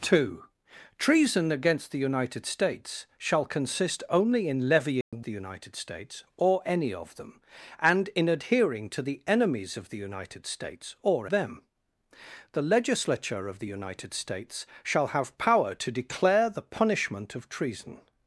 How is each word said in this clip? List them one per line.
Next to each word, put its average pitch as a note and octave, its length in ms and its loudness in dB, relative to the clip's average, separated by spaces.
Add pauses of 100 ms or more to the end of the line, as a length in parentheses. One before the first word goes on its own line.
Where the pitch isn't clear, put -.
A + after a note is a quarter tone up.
Two. A#2 440 2 (520)
Treason B3+ 540 4
against D3+ 400 0
the C#3+ 80 -4
United C3 460 -2
States - 600 -4 (120)
shall D#3 280 0
consist - 640 -2
only A3 380 2
in C3+ 200 0
levying C3 560 2
the A#2 80 -8
United F#2+ 440 -10
States, - 480 -12 (140)
or F#3 280 4
any E3 280 0
of E2+ 220 -12
them, - 240 -16 (400)
and F3+ 360 4
in E3+ 140 4
adhering D3+ 600 2
to - 120 -4
the C3+ 260 -6
enemies F3 500 2
of G2 120 -10
the A2+ 80 -10
United G2 480 -10
States, - 560 -10
or C3+ 280 2
them. F#3 340 -2 (880)
The D3+ 100 0
Legislature D3+ 880 0
of G2 100 -10
the G#2 140 -8
United G2 420 -10
States - 520 -8 (180)
shall D3 240 2
have - 300 -2
power E3 360 4
to - 180 -6
declare F#3+ 560 2
the G3+ 200 -8
punishment C#3+ 680 0
of B2 140 -10
treason. - 520 -6 (260)